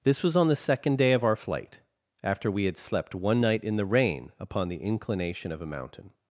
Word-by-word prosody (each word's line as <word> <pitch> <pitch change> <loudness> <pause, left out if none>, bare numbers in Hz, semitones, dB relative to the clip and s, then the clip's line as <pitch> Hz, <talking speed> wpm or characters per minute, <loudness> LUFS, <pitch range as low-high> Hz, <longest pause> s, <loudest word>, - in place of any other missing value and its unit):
This 135 0 +3
was 175 -1 +2
on 175 -2 +6
the 150 - +5
second 140 0 +1
day 130 -2 +6
of 125 -2 +4
our 110 -2 +4
flight, - - -7 0.4
after 100 +3 -1
we 100 0 0
had 95 -4 -1
slept - - -4
one 105 +6 +2
night 110 -2 +2
in 110 0 -1
the 100 -2 0
rain 105 - +2
upon 95 -3 -4
the 90 -1 -8
inclination 95 -5 -3
of 80 +1 -8
a - - -8
mountain. 75 -2 -11
110 Hz, 230 wpm, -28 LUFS, 95-130 Hz, 0.4 s, on